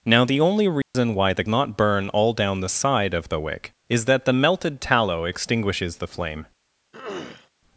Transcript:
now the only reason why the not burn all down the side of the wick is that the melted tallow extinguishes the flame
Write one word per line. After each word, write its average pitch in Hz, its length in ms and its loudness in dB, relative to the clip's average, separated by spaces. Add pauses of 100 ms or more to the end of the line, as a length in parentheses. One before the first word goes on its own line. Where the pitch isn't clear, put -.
now 117 200 6
the 135 140 2
only 202 280 4
reason 131 460 -2
why 95 200 2
the 90 120 -2
not 113 300 0
burn 101 340 2
all 107 220 2
down 98 280 -2
the 92 80 -4
side 107 440 0
of 85 160 -4
the 80 120 -4
wick - 320 -8 (180)
is 117 160 0
that 131 180 2
the 131 80 2
melted 147 480 0
tallow 92 460 0
extinguishes 95 720 -2
the 85 100 -6
flame 80 380 -8 (1300)